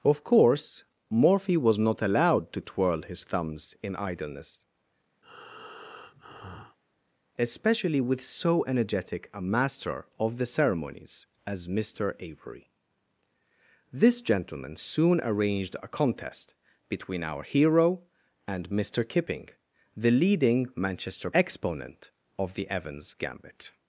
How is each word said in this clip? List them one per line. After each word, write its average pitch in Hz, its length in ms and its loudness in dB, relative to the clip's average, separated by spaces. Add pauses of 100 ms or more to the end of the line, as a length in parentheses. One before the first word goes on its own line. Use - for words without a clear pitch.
Of 143 200 4
course 147 600 4 (280)
Morphy 175 460 4
was 113 200 4
not 110 240 2
allowed 110 520 2
to 95 80 -4
twirl 87 420 0
his 90 200 -10
thumbs 80 600 -6
in 98 120 -6
idleness, 80 720 -8 (2750)
especially 160 640 0
with 131 240 0
so - 420 0
energetic 107 680 -2
a 101 80 -8
master 101 640 -2 (120)
of 113 200 -2
the 127 80 -2
ceremonies 90 800 -2 (200)
as 92 220 -8
Mister 98 520 -4
Avery. 67 500 -14 (1200)
This 220 300 6
gentleman 80 560 -2
soon 170 440 2
arranged 104 600 0
a - 60 -16
contest - 640 -4 (340)
between 92 340 -4
our 76 200 -6
hero 165 580 4 (480)
and 90 220 -4
Mister 104 340 0
Kipping, 113 460 -4 (440)
the 117 180 4
leading 131 640 4
Manchester 95 580 -4
exponent 78 800 -2 (280)
of 95 140 -2
the 95 160 -6
Evans' 78 440 -6
Gambit. - 600 -12 (160)